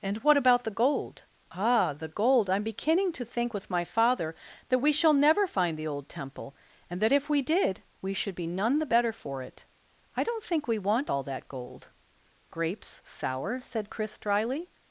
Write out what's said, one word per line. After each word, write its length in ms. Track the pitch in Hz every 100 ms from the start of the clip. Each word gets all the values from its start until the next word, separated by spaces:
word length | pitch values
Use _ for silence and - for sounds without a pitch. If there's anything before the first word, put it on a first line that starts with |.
"And 140 | 196 208
what 120 | 285
about 280 | 285 254 247
the 100 | 226
gold?" 520 | 202 254 269 123 - - _ _
"Ah, 420 | 175 214 240 175
the 140 | 147 156
gold! 420 | - 233 262 190
I'm 140 | 196
beginning 480 | 214 214 294 330 392
to 140 | 330
think 280 | 240 - 240
with 180 | - -
my 140 | 180
father 500 | 170 - 233 240 160 - - - _
that 100 | 254
we 140 | 294
shall 180 | 294 320
never 340 | 285 294 330 392
find 300 | - 175 156
the 120 | 156
old 200 | 143 139
temple, 480 | - 135 - 120 - - - _
and 120 | 180
that 100 | 220
if 160 | 277 277
we 140 | 294
did 420 | 262 339 339 - _ _
we 120 | 190
should 220 | 196 - 175
be 120 | 170
none 320 | 175 214 294
the 60 | 285
better 260 | 233 240
for 300 | 220 139 135
it. 240 | 127 - - _ _ _ _ -
I 80 |
don't 220 | 294 453 -
think 220 | 320 262
we 120 | 220
want 320 | 190 226 -
all 140 | 139
that 260 | 135 131 -
gold." 400 | 131 127 127 - _ _ _ _ _ _
"Grapes 500 | 165 165 202 - -
sour?" 540 | - - 135 131 156 254
said 280 | - 226 202
Chris 300 | - 214 -
dryly. 500 | 214 202 226 285 359 _ _